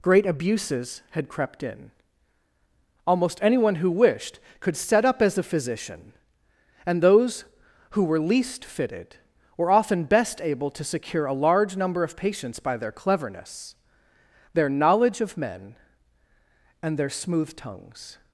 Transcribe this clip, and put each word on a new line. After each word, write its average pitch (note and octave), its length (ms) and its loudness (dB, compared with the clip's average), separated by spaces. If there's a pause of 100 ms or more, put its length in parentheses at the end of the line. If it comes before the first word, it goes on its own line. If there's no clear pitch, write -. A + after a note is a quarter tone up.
Great F#3+ 240 6
abuses D#3+ 840 -4
had D3+ 180 -6
crept - 320 -6
in. A2+ 300 -12 (1120)
Almost F3 360 0
anyone A3 340 4
who E3+ 160 0
wished F3 480 2 (200)
could F3 180 -4
set G#3+ 280 2
up C4 160 2
as G3+ 160 2
a F3+ 60 -2
physician, A2 720 -8 (720)
and F3 160 0
those G#3+ 440 6 (460)
who G#3 120 0
were D#3+ 160 0
least A#3 460 -2
fitted - 520 -10 (400)
were F3 140 0
often G3+ 340 2
best G#3 360 0
able C#3+ 300 -4
to D#3 120 -12
secure D3+ 420 -4
a C3+ 80 -4
large F3+ 420 2
number F#3 280 -2
of D#3 120 -6
patients F#3 440 -6
by B2+ 180 -4
their A2 140 -8
cleverness, B2 840 -6 (800)
their D3+ 160 2
knowledge F3+ 500 2
of G#3 180 -4
men, G2+ 380 -10 (1040)
and D#3+ 140 -2
their C#3 140 -2
smooth D#3+ 460 -4
tongues. - 640 -18 (140)